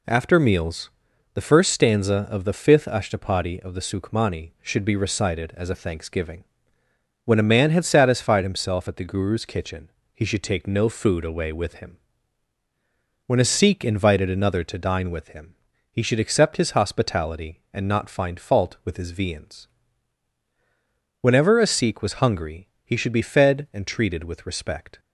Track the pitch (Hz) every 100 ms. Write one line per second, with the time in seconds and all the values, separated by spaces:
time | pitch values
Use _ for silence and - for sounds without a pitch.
0 | - 117 - 175 131 90 80 - - _
1 | _ _ _ - - 151 190 - 123 107
2 | 95 101 104 107 95 - - 151 - 110
3 | - 104 - 92 87 87 92 90 - 98
4 | - 107 110 85 80 _ - 117 101 101
5 | 98 - 101 82 82 - 90 92 90 82
6 | - 95 82 85 _ _ _ _ _ _
7 | _ _ - 110 107 113 151 170 165 151
8 | 127 123 - 104 95 92 - 90 - -
9 | 90 98 98 113 - 98 - 80 78 _
10 | _ _ 104 104 - 92 - 101 110 -
11 | 110 87 82 82 80 80 85 - - 87
12 | _ _ _ _ _ _ _ _ _ _
13 | _ _ - 123 120 - 208 190 123 107
14 | 104 101 92 92 101 90 82 92 92 92
15 | 92 85 - 80 80 _ _ _ _ -
16 | 113 113 107 - 156 - 170 123 101 -
17 | - 92 80 80 80 82 _ 95 98 104
18 | - - 90 87 - 127 90 - - 90
19 | 87 87 95 76 - - - _ _ _
20 | _ _ _ _ _ _ _ _ _ _
21 | _ _ 123 127 165 233 214 - 117 -
22 | 104 - 131 92 80 80 - _ _ 120
23 | 127 113 - 147 139 139 147 107 92 -
24 | 107 85 82 82 - - - 76 - -
25 | _